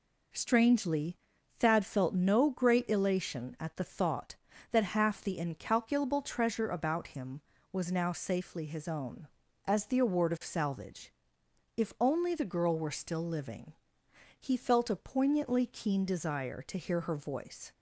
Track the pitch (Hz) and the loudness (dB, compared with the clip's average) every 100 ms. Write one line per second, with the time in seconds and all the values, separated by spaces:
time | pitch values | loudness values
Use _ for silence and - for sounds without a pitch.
0 | _ _ _ - - 233 240 240 180 156 | _ _ _ -10 4 6 6 4 2 0
1 | 156 - _ _ _ _ 233 220 196 208 | -2 -8 _ _ _ _ 4 4 2 2
2 | 185 185 185 214 294 247 247 240 240 208 | 2 2 4 4 4 2 4 4 2 0
3 | 196 190 - 127 254 - 160 - 175 - | 2 0 -2 -8 -8 -8 -10 -6 -8 0
4 | 175 127 - - _ - - 226 202 214 | 0 0 -6 -20 _ -20 0 0 2 2
5 | 214 208 - 185 170 160 - 226 233 285 | 0 0 -6 -4 -6 -6 0 0 0 -2
6 | 277 285 277 - 233 220 220 170 156 165 | 0 -2 -4 -2 -2 0 -4 -2 -2 -4
7 | - 143 127 135 _ _ _ 190 175 180 | -6 -12 -10 -12 _ _ _ -6 -2 0
8 | 175 170 - 180 - 170 156 160 165 156 | 0 -4 -2 -2 -4 -8 -6 -6 -6 -6
9 | 127 - 151 _ _ _ - 208 - 254 | -6 -10 -18 _ _ _ 0 0 2 2
10 | 240 180 170 165 - 175 147 131 95 - | 2 4 2 0 -4 -2 -2 -2 -10 -14
11 | - _ _ _ _ _ _ - 214 - | -20 _ _ _ _ _ _ -2 -2 2
12 | 254 330 349 339 214 175 170 160 156 - | 2 2 0 -2 -2 2 2 2 -2 -6
13 | - 160 170 160 135 107 - - _ _ | -6 -4 -2 -4 -6 -10 -14 -20 _ _
14 | _ - - _ - 254 - 240 240 196 | _ -20 -20 _ -4 -2 4 2 2 -4
15 | - 262 269 294 285 247 247 - 214 196 | -2 0 2 2 2 0 0 -2 0 0
16 | 190 180 165 147 127 - - 185 - 175 | 0 -2 -2 -4 -6 -8 -8 -8 -2 -2
17 | 170 147 147 135 - - - _ | -2 -4 -4 -8 -8 -16 -18 _